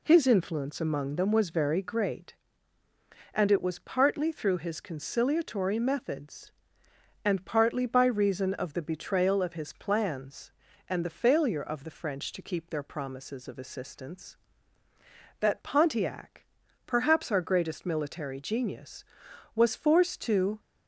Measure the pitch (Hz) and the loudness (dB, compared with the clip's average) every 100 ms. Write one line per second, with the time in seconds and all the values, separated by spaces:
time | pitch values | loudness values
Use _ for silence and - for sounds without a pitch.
0 | - 320 262 208 - 156 139 - 160 151 | 6 6 8 4 2 -4 -4 -4 -2 0
1 | 139 151 196 220 185 160 147 165 190 226 | -2 -2 2 2 0 0 0 0 -2 -2
2 | 190 123 - _ _ _ _ _ _ _ | -2 -4 -12 _ _ _ _ _ _ _
3 | _ - - - 202 202 180 - - 254 | _ -20 -8 0 4 4 2 -4 -6 2
4 | 277 - 311 - 208 180 165 156 - 156 | 2 2 -4 0 0 0 -4 -8 -8 -10
5 | - - 254 320 - 214 185 220 240 277 | -4 0 0 0 -2 -4 -2 0 -2 -2
6 | - 143 147 - - _ _ _ _ _ | -4 -8 -10 -20 -20 _ _ _ _ _
7 | _ _ 208 196 - 226 226 240 247 247 | _ _ 0 0 0 2 2 2 2 4
8 | 254 208 202 185 190 - 170 165 151 156 | 4 4 0 2 -2 -2 -4 -4 -4 -6
9 | - 185 185 202 180 175 147 - - 214 | -2 0 2 2 -2 -6 -10 -10 -2 0
10 | 202 135 135 - - _ _ _ _ 180 | 0 -4 -10 -16 -20 _ _ _ _ -4
11 | 165 - 240 311 285 156 - 143 143 - | -4 2 4 4 2 -2 -4 -8 -8 -8
12 | 156 135 - - - 170 _ 151 - 156 | -6 -6 -8 -10 -6 -6 _ -6 -6 -6
13 | 135 131 - 131 135 131 127 - 127 - | -6 -8 -10 -10 -10 -10 -10 -10 -12 -12
14 | 131 180 - - _ _ _ _ _ _ | -12 -12 -16 -20 _ _ _ _ _ _
15 | _ - - _ 208 - - 285 330 233 | _ -20 -20 _ -2 -2 0 2 4 2
16 | 160 - - - _ _ _ _ - 240 | -2 -4 -16 -20 _ _ _ _ -2 0
17 | 247 320 - 202 165 185 160 - 180 160 | 2 0 2 -2 2 0 0 -4 -4 -4
18 | 147 - 143 135 139 233 233 123 131 - | -4 -6 -8 -8 -4 -2 -2 -6 -12 -18
19 | _ - - - - - 233 - 302 330 | _ -20 -20 -20 -10 2 2 4 4 4
20 | 349 - - 202 185 214 _ _ | 4 -2 0 2 2 -2 _ _